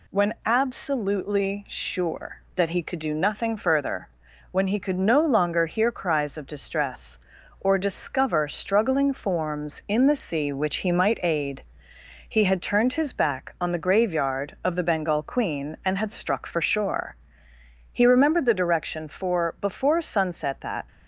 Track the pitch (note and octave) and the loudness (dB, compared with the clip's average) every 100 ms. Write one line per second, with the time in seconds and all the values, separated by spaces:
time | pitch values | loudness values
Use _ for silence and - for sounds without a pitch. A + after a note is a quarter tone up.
0 | _ G3 G3+ - G3+ A#3+ C4+ - - C4+ | _ 0 0 0 0 2 2 -2 -2 0
1 | G3 G3+ G3 G3+ G3 G3+ - - - - | 0 -2 0 0 0 -4 -8 -6 -4 -2
2 | F3 - - - - - E3 F3 D#3+ E3 | -2 -4 -10 -14 -8 0 0 0 -4 -4
3 | D3+ D3+ F#3 G#3 A3+ A3 - D#3 C3 F#2 | -2 0 0 0 -4 -2 0 0 0 -6
4 | - _ - - - - F#2+ G3+ - F#3 | -8 _ -20 -20 -4 -2 0 -2 -2 0
5 | G3 C4 D#4+ A3+ F3 E3+ E3 - A3+ A3+ | 4 4 4 2 2 0 0 0 0 0
6 | F#3 D#3 D3 D#3 C#3 D3 - D#3+ C#3 B2 | 0 0 0 -6 -8 -8 -4 -2 -2 -2
7 | - - - - - - F#3+ G3 F#3+ - | -6 -6 -16 -20 -20 -4 0 2 0 0
8 | - C4+ C4 E3 D3 - - G3+ A3+ C4 | 0 0 2 0 0 -4 0 2 2 2
9 | C#4 C4 G3+ F3 D#3 D3+ D3 - - G#3+ | 0 0 -2 -2 -2 -4 -4 -4 -2 2
10 | C4+ D4 - D#3+ C#3+ C#3 D3 - F3+ F3 | 4 4 0 0 -2 -2 -2 0 0 2
11 | F#3+ - F3 D3+ C#3 C#3 - - - - | 2 0 0 0 -2 -8 -14 -20 -20 -20
12 | - - - A3 F#3+ F#3+ - G3+ B3 D#4 | -20 -20 -2 2 2 2 0 2 2 0
13 | D4+ - D#3 C3 - - F3 F3 F3+ G#3 | -2 0 -2 -2 -10 -6 -2 -2 2 2
14 | A3+ D#3+ C3+ C3 D3 - - E3+ E3 D#3+ | 2 0 -2 -2 -6 -4 -4 -2 0 0
15 | D#3 D3+ D3+ B3 G#3 C#3+ C#3+ E3 F#3 F#3+ | 0 -2 0 -2 -2 -2 -6 -4 -4 -2
16 | G#3 - - C3+ - E3+ - G#3 G3 - | -2 -4 -2 -4 -2 -4 -2 -2 -2 -4
17 | - - - _ - - - - - - | -6 -16 -20 _ -20 -20 -20 -20 -14 4
18 | A#3+ B3+ D4 E4 B3 F#3 F3 E3 - D#3+ | 6 6 6 4 2 2 2 2 0 -8
19 | D#3 - F#3 F3+ E3+ - G3+ - C#4 E4 | -8 -6 0 0 0 -2 -6 0 2 2
20 | D#4 G#3+ F#3 E3+ C#3+ C3+ B2+ G#2 - - | 2 0 0 -2 -6 -6 -6 -8 -8 -18